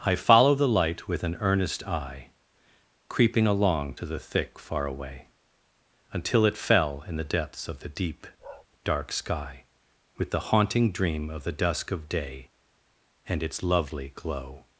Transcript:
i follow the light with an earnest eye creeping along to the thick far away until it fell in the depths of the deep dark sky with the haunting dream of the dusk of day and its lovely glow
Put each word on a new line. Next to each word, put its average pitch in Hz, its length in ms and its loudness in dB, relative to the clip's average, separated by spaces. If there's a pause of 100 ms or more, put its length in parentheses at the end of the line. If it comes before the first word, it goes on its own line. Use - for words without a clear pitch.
i 92 120 2
follow 123 400 8
the 139 120 2
light 87 400 2
with 90 160 -2
an 87 160 -2
earnest 98 440 0
eye 69 460 -6 (760)
creeping 113 380 4
along 87 500 2
to 80 140 -8
the 78 120 -6
thick - 380 -4
far 71 300 -4
away 67 400 -8 (880)
until 107 320 2
it 104 120 2
fell 76 520 2
in 82 80 -4
the 80 80 -2
depths 78 420 -4
of 78 140 -8
the - 80 -10
deep 80 360 -4 (600)
dark 73 280 -2
sky 71 520 -6 (540)
with - 140 -2
the - 200 -2
haunting 107 400 4
dream 78 380 -2
of 80 140 -8
the 85 80 -2
dusk 82 380 -2
of 78 200 -4
day 67 400 -6 (760)
and 85 160 -2
its 78 200 -6
lovely 76 520 0
glow 67 520 -8 (140)